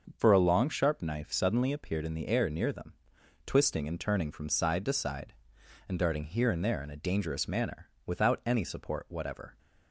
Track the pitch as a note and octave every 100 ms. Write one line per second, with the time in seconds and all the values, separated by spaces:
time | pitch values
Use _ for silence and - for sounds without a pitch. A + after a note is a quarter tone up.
0 | - - A#2 G2 F2+ F2+ C#3 - C#3+ D3+
1 | E2 D2+ D2+ - F#2+ A#2 C3 C#3+ - D#2+
2 | D#2 D#2+ - B2 F#2 D#2+ B2+ - - -
3 | _ _ - _ - C#3 - D#2+ D2 E2+
4 | - G#2 D2+ - - - E2 E2+ A2 C#3
5 | - C#2 - - - - - - - F2
6 | F2 D2+ D#2 G2 B2 E2+ G2+ E2+ C#2+ D2+
7 | F2+ G2 F2 C#2+ - G2 A2 - - _
8 | - F2+ A2 C3 A#2 B2 E2+ D2 - D2+
9 | - E2+ D2 - - - _ _ _